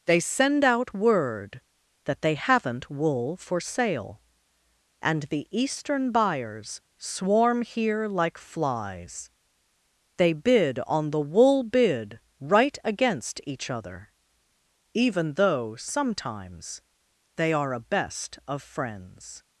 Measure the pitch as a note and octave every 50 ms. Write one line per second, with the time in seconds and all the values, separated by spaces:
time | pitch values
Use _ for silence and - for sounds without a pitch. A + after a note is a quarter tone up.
0 | _ - E3+ E3+ - - - - C4 C#4 C#4+ D4 C#4 B3+ A#3+ A#3 B3 - - F#3+
1 | G3+ A#3 A3 F#3 D3 B2 A2 G#2 G2+ G2+ - B2+ _ _ _ _ _ _ _ _
2 | _ - C#3 _ - D#3+ D#3 C#3 - - C4 A#3+ - C3 A#2+ B2+ - - D3 C#3
3 | D3+ D#3+ C#3+ A#2+ A#2 C3+ F3 - - - F#3 F3 - - - - B3 A3 E3+ A#2+
4 | G2 G#2 G#2+ - _ _ _ _ _ _ _ _ _ _ _ _ _ _ _ _
5 | - D3+ D#3+ D#3 C#3+ - D#3+ D3 - _ - A3 C4 C4+ - - - - C#4+ C4+
6 | C4 B3+ A3 A#3 G#3+ G3 E3 C3+ A#2+ A2 G#2+ A2 G#2+ - - - _ _ _ _
7 | - - - - F#3 F#3 G3+ A3 A#3 A#3+ A#3+ A#3+ A#3 - - A#3 A3+ A3 G#3+ G#3+
8 | A3 G#3 G3 F3+ E3 E3+ _ - - - - E3 D#3 C#3 B2 A#2 G#2+ G2 F#2 F2
9 | F2 E2+ - - - - _ _ _ _ _ _ _ _ _ _ _ _ _ _
10 | _ _ _ - F3+ E3+ D#3+ D3+ - A#3+ B3+ A3+ F3 C#3 B2 B2+ - - D3 D#3
11 | D#3 D3+ D3 D#3 D3 C#3+ D#3+ G#3+ B3 C4+ C#4 C4+ B3 G#3+ - B3+ B3 G3 C#3+ A#2
12 | A2 G#2 A#2 - _ _ _ _ C3+ D3 G3 G#3+ C4 C#4+ - - - A#3+ G#3 -
13 | C4 B3 F#3+ B2 - - - - - D3 C3+ - - - C3 A#2 G#2 F2 F#2 F#2+
14 | G#2 _ _ _ _ _ _ _ _ _ _ _ _ _ _ _ _ _ _ A3
15 | B3 B3+ F#3 F3+ E3 D#3 C#3 F#3 G3+ G3 D#3+ B2+ A#2 A2 A2 - - - - C#4+
16 | C#4+ B3+ G#3 - - C3 A2 G#2 F#2 F#2 F2+ E2 - - - - _ _ _ _
17 | _ _ _ _ _ _ _ - E3 D#3+ D#3+ D3 C#3+ C3+ B2+ B2 A#2+ _ G3+ F#3+
18 | C#3 - - - - - - - _ - C#3+ C#3 - - - - C3+ A#2 G#2+ F#2+
19 | F2+ F#2 G2 - - - - - _ _ _ _